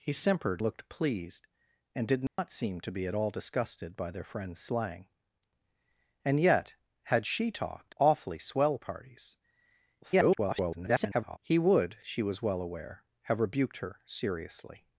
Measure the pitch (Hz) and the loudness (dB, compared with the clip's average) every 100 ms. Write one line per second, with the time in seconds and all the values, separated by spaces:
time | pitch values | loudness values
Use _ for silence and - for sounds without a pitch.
0 | - 139 202 190 104 90 110 - - - | 0 2 2 2 0 0 -2 -2 -20 -2
1 | 156 107 85 - _ _ _ _ _ 131 | -2 0 -4 -10 _ _ _ _ _ -4
2 | 110 135 131 - 175 - 117 90 - 95 | 2 2 0 -4 -4 -2 -2 -4 -6 -4
3 | 92 104 107 90 - 127 113 - 87 92 | -2 0 -2 -2 -4 -2 -2 -6 -10 -6
4 | 85 90 85 110 95 85 - 117 107 90 | -6 -6 -10 -8 -8 -6 -2 -2 -2 -8
5 | 92 _ _ _ _ _ _ _ _ _ | -16 _ _ _ _ _ _ _ _ _
6 | _ _ 139 143 180 113 - - _ _ | _ _ 0 4 6 4 0 -20 _ _
7 | - 120 107 - 226 - - - _ - | 0 0 2 -2 -4 -4 -6 -6 _ 4
8 | 143 151 - 82 - 135 147 139 - 82 | 4 4 -2 -6 -4 2 2 2 -6 -10
9 | 127 123 - - _ _ _ _ _ _ | -12 -14 -14 -14 _ _ _ _ _ _
10 | - 185 175 190 98 95 90 82 90 117 | 2 4 6 4 0 0 -2 -2 0 2
11 | 107 117 107 - - 165 170 180 87 - | 2 -2 -4 -12 2 4 6 4 2 -4
12 | - - 101 95 110 92 90 85 69 - | -8 -2 -2 0 -2 -2 -4 -8 -10 -14
13 | _ _ - 110 107 131 131 - 92 - | _ _ -4 0 2 2 -2 -2 -10 -10
14 | - - 107 85 82 - - - _ | -10 -4 -2 -4 -6 -12 -12 -20 _